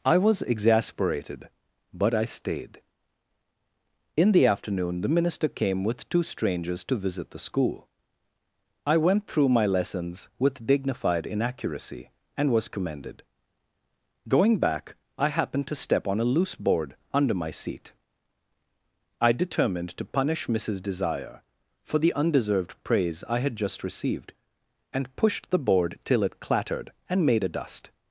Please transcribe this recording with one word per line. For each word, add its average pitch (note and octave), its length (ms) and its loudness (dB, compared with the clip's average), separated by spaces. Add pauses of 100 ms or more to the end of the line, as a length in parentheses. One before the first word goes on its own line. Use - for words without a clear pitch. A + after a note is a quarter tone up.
I D#3 140 4
was G3 240 4
exasperated, G#2 1080 0 (440)
but G2+ 220 2
I A2 100 2
stayed. D2 560 -6 (1400)
In F#3+ 140 6
the D#3+ 160 6
afternoon F#2 540 0
the A#2+ 140 0
minister E3+ 320 0
came F#2+ 360 0
with A2+ 260 -4
two F3 140 2
strangers F2+ 600 -2
to C3+ 100 0
visit F#2 340 -4
the - 80 -14
school. - 500 -4 (960)
I D#3 140 2
went F#3 300 2
through C#3+ 220 2
my A#2 180 4
lessons F2+ 600 -2 (120)
with C3+ 260 0
dignified A#2+ 600 0
inaccuracy, F#2+ 840 -4 (260)
and C#3+ 160 0
was A2+ 160 2
commended. D2+ 540 -6 (1040)
Going F#3 300 4
back, E2 380 -2 (240)
I D3 100 2
happened C#3+ 380 -4
to D3+ 80 -6
step - 320 -2
on G2 120 -2
a A#2+ 120 0
loose E3 240 -2
board E2+ 400 -2 (180)
under C3+ 220 2
my E2 160 -4
seat. - 420 -10 (1300)
I A#2+ 100 6
determined A#2+ 680 0
to - 80 -4
punish C#3 440 -2
Missus G#2+ 320 -2
Desire E2 640 -4 (400)
for - 160 -2
the E3 140 2
undeserved A2 600 0 (100)
praise F2+ 460 0
I A#2 80 0
had B2+ 180 -2
just G#2 280 -4
received, F2+ 500 -4 (580)
and C3 240 -6
pushed - 360 0
the F3+ 80 2
board F#2 460 2
till A#2 180 2
it - 160 -2
clattered F#2+ 520 -2 (160)
and F#3 160 0
made A#2 200 2
a F#2 60 -2
dust. - 420 -8 (200)